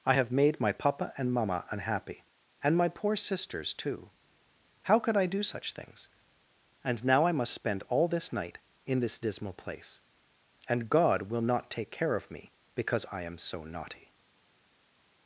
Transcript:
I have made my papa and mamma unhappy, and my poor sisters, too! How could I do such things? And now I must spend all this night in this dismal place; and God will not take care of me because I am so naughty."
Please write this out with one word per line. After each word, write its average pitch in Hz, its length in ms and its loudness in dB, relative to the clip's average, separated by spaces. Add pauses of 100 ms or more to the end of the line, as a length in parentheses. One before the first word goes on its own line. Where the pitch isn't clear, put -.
I 131 120 6
have 123 180 4
made 143 300 4
my 104 100 4
papa - 460 0
and 123 160 0
mamma 101 380 0
unhappy, 101 520 -4 (400)
and 156 140 4
my 175 100 4
poor 208 300 -2
sisters, - 560 -4
too! 101 380 -6 (720)
How 214 140 6
could 226 200 2
I 190 80 4
do 196 180 -2
such - 300 -6
things? - 340 -14 (800)
And 120 180 0
now 131 220 6
I 175 80 4
must 123 200 0
spend 101 360 -2
all 147 180 4
this 165 240 -4
night 90 280 -6 (260)
in 131 160 2
this 117 180 -2
dismal 101 340 -6
place; - 460 -10 (680)
and 120 180 0
God 127 360 4
will 113 180 -2
not 120 280 0
take 110 220 -6
care 151 240 0
of - 160 -6
me - 220 -14 (220)
because 117 360 0
I 92 120 -6
am 85 140 -8
so 80 280 -6
naughty." - 480 -10 (1120)